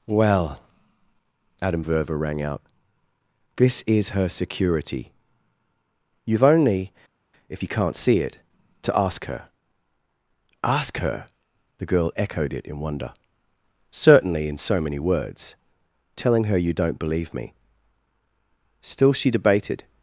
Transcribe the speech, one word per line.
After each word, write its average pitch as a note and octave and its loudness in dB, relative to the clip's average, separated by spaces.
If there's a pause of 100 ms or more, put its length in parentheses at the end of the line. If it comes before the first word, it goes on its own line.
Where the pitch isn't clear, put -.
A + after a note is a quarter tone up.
"Well," G2+ 2 (960)
Adam E2+ -2
Verver D#2 -4
rang D2+ -4
out, D2 -8 (920)
"this B2+ 4
IS G#2+ 2
her F#2+ 0
security. E2 -4 (1120)
You've A2 2
only, C3 4 (540)
if - -8
you - -4
can't F2+ -2
see A2+ 2
it, C2+ -6 (440)
to - -2
ask F#2+ -2
her." - -10 (1120)
"'Ask' C#3+ -2
her?" C2 -4 (500)
the F#2 -8
girl E2+ 0
echoed D#2 -4
it B1+ -10
in D2 -10
wonder. D2 -6 (800)
"Certainly F2 6
in D2 -6
so F#2+ 0
many D2 -4
words. D2 -4 (600)
Telling A#2 2
her G#2 0
you E2+ 0
don't E2 -2
believe D#2+ -4
me." A1+ -10 (1300)
Still - 2
she C3 0
debated. G#2 0 (200)